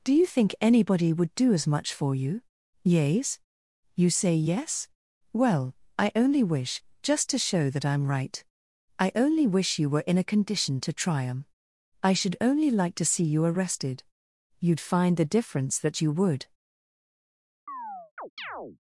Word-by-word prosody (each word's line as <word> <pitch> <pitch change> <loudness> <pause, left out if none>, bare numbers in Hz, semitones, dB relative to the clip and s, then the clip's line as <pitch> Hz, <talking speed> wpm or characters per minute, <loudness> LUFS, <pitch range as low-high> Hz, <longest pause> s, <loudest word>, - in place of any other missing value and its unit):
Do 265 - +2
you 335 +5 +6
think 245 - +1
anybody 205 -7 +4
would 170 0 -2
do 250 -2 +4
as 160 -6 0
much 150 -1 -1
for 140 -4 -2
you? 135 - -4 0.4
"YES? 175 - +1 0.6
"You 180 -1 +3
say 175 +1 +2
yes? 165 - -1 0.4
Well, 205 - 0 0.2
I 205 0 +2
only 270 +5 +3
wish 150 - -2 0.2
just 295 +2 +1
to 270 - +1
show 180 - +1
that 140 +2 -4
I'm 140 0 0
right 135 -1 -4 0.5
I 190 0 +1
only 295 +6 +3
wish 190 -6 +1
you 150 -4 0
were 150 +2 -1
in 180 - +2
a 185 +1 -1
condition 205 -10 0
to 165 - -4
try 150 -5 -2
'em. 125 +3 -7 0.6
I 190 -1 +4
should 185 0 -1
only 285 +5 +2
like 185 -4 0
to 170 - -2
see 175 +3 +3
you 155 +1 +1
arrested. 170 -7 -2 0.6
You'd 170 -4 +1
find 180 -1 +1
the 165 -4 0
difference 155 - -1
that 155 0 -3
you 155 -2 +1
would. 170 -6 -1
175 Hz, 160 wpm, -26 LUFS, 150-215 Hz, 0.6 s, you